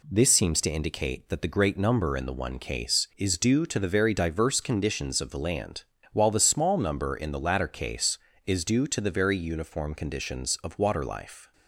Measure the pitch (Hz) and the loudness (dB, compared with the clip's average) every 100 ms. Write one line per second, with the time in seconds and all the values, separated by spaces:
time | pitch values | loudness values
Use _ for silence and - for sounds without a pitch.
0 | - 98 135 - 90 78 - 78 80 - | 0 4 6 6 4 2 0 -2 -4 -2
1 | 69 64 _ 80 87 98 101 95 101 123 | -4 -4 _ -4 -2 2 2 2 2 2
2 | 80 67 65 64 64 64 - 65 58 - | 2 -2 -4 -4 -6 -6 -6 -6 -2 -2
3 | - - 98 - 120 139 170 - 95 104 | -2 -4 -2 2 4 2 2 -2 2 2
4 | 110 98 85 80 120 - - 107 104 - | 2 2 0 2 2 0 -2 0 0 -2
5 | 69 - 69 71 82 78 50 - _ _ | -4 -4 -4 -4 -4 -4 -8 -14 _ _
6 | - 107 107 107 - - 165 196 92 69 | -6 2 4 4 4 4 2 2 0 -2
7 | 69 65 76 71 78 95 78 - 57 58 | -2 -4 -4 -2 0 0 -2 -4 -8 -2
8 | - - _ _ - 92 85 113 147 - | -4 -4 _ _ -2 -2 2 0 0 -2
9 | 101 90 95 98 82 80 78 80 76 76 | -2 2 2 2 -2 -4 -4 -4 -6 -4
10 | 76 69 - 64 64 - 85 - 101 85 | -4 -4 -6 -6 -4 -4 -6 -2 0 0
11 | 64 50 50 - - _ | -4 -8 -12 -18 -20 _